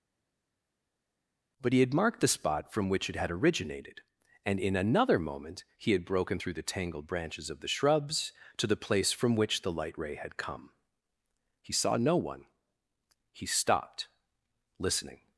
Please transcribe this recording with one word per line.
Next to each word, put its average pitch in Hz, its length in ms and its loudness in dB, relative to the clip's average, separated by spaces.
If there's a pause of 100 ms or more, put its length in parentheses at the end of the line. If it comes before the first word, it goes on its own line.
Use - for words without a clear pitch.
(1600)
But 123 120 4
he 127 60 8
had 131 140 6
marked 208 280 2
the 143 60 6
spot 76 460 0
from 98 160 0
which 95 200 0
it 87 60 -8
had 85 160 -2
originated, 85 720 -2 (440)
and 98 140 0
in 98 160 0
another 127 440 2
moment 76 440 -8 (140)
he - 160 0
had 92 120 2
broken 92 340 0
through 87 180 -4
the 78 80 -8
tangled 80 460 -6
branches 80 440 -6
of 71 100 -10
the - 60 -10
shrubs 147 680 0 (240)
to 117 100 -2
the 104 100 2
place - 360 0
from 120 240 2
which - 260 0
the 92 100 -2
light 80 260 -6
ray 76 180 -6
had - 220 -12
come. - 340 -10 (920)
He - 100 -10
saw 110 240 2
no 139 200 4
one. 69 300 -4 (840)
He - 140 -10
stopped, - 640 0 (680)
listening. 67 420 -4 (160)